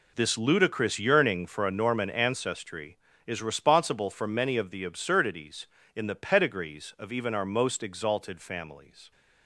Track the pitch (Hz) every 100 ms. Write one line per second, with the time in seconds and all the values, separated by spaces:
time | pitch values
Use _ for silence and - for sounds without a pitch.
0 | _ - 113 - 117 190 185 - 110 -
1 | 107 151 131 90 87 - 98 95 117 113
2 | 98 - 120 - 98 85 - 80 76 -
3 | _ _ - 110 110 - 147 160 - 120
4 | 101 - 107 110 131 123 95 95 92 80
5 | - 190 123 87 73 - - _ _ -
6 | 107 95 - 196 160 98 80 73 - -
7 | 101 123 120 107 98 107 127 - 107 90
8 | 110 104 - 87 - 90 80 71 67 -
9 | - _ _ _